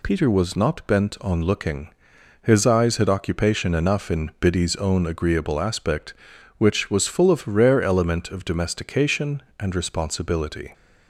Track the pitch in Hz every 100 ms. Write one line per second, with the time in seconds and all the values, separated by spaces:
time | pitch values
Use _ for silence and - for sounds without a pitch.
0 | - 202 139 98 90 90 117 - - 101
1 | 101 - 101 85 82 101 - 69 73 _
2 | _ _ - _ - 107 123 113 120 -
3 | 98 98 - 90 107 110 90 85 87 101
4 | - 82 76 _ 92 87 87 - 98 92
5 | 85 82 87 82 78 73 98 110 - 76
6 | - - - - - _ 107 - - 98
7 | - - 185 160 - 104 123 131 95 92
8 | 85 85 - 95 - 85 85 - - 131
9 | 147 - 147 143 _ - 98 90 - -
10 | 78 - 87 82 78 - - - _ _